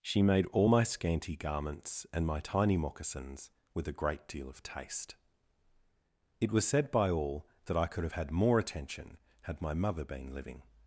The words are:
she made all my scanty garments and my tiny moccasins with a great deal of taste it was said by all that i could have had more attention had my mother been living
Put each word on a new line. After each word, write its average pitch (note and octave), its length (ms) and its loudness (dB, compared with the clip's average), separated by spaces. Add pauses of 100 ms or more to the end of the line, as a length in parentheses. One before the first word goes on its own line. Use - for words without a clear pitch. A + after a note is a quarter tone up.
she - 200 2
made F#2+ 260 6
all G2+ 220 4
my A#2 160 6
scanty E2 520 -2
garments D2+ 760 -6
and E2 120 0
my D#2 140 0
tiny G2 380 2
moccasins C#2 760 -6 (220)
with D#2+ 140 -4
a D2+ 60 -6
great D2+ 340 -2
deal C2+ 220 -10
of - 140 -18
taste - 520 -12 (1200)
it A2 120 0
was A2 160 4
said C#3+ 220 2
by G#2 200 4
all D2+ 360 0 (200)
that E2+ 120 0
i E2 100 4
could E2 180 -4
have D#2 80 -4
had D#2 180 -4
more A2 300 4
attention - 580 -8 (240)
had D#2 180 -8
my D2+ 140 -2
mother E2+ 320 -2
been C2+ 280 -10
living C2 280 -10 (240)